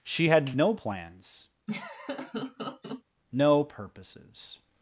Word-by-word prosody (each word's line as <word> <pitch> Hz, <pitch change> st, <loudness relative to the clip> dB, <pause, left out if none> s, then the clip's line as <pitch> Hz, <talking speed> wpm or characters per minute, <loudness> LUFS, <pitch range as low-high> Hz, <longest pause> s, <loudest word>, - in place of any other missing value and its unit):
She 165 Hz, +5 st, +2 dB
had 145 Hz, -5 st, +5 dB
no 155 Hz, +11 st, +4 dB
plans, 95 Hz, -, -9 dB, 1.8 s
no 145 Hz, +2 st, +6 dB
purposes. 100 Hz, -8 st, -14 dB
135 Hz, 75 wpm, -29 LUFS, 95-150 Hz, 1.8 s, no